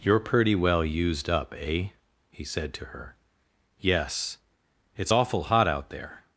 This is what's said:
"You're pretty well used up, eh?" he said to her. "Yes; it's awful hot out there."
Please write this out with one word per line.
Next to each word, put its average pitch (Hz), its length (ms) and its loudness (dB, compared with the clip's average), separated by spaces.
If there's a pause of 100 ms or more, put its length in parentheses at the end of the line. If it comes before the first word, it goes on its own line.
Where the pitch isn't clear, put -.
"You're 101 180 4
pretty 110 360 2
well 87 280 4
used 80 460 -2
up, 80 280 -2
eh?" 82 320 -4 (420)
he - 120 -14
said 76 300 -6
to - 120 -12
her. - 300 -16 (640)
"Yes; 87 600 0 (580)
it's 98 160 -2
awful 113 340 2
hot 110 240 4
out 71 220 -2
there." 71 340 -14 (120)